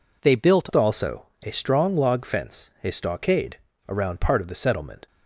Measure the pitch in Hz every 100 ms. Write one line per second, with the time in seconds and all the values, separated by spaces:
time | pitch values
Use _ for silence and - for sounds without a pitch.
0 | _ _ 147 123 170 185 - 151 107 -
1 | 82 - - _ 107 - - 135 185 175
2 | 131 127 127 98 87 - - _ 98 -
3 | 92 87 - 185 62 - _ _ - 98
4 | 95 90 - 127 90 92 - 82 76 -
5 | - _